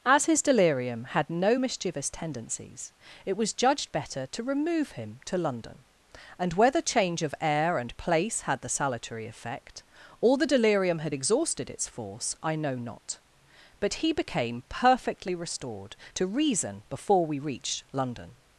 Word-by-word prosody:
As 280 +3 +7
his 320 -3 +5
delirium 140 - +3
had 150 +3 -1
no 195 +9 +3
mischievous 190 - -2
tendencies, 145 -9 -8 0.3
it 195 - -1
was 220 -4 0
judged 265 +6 +2
better 135 -4 -5
to 230 - -7
remove 295 +2 -1
him 110 +1 -12
to 185 - -2
London; 140 -10 -5 0.5
and 180 -1 -2
whether 245 - +6
change 185 - +2
of 155 -3 -2
air 155 +2 +2
and 120 -1 -6
place 175 +6 +1
had 135 -5 -2
the 125 - -9
salutary 120 -5 -2
effect, 115 - -12 0.4
or 255 +6 +6
the 325 - +3
delirium 205 - +4
had 155 -1 -4
exhausted 145 - +1
its - - -3
force 105 -1 -5
I 160 -1 -1
know 150 -4 -2
not, 120 -1 -8 0.6
but 205 -1 0
he 320 0 +1
became 120 - -3
perfectly 240 -6 +2
restored 125 - -7 0.2
to 185 - 0
reason 200 - 0
before 175 +6 +3
we 150 -3 -4
reached 135 -5 -4
London. 125 -5 -5
165 Hz, 155 wpm, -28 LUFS, -, 0.6 s, As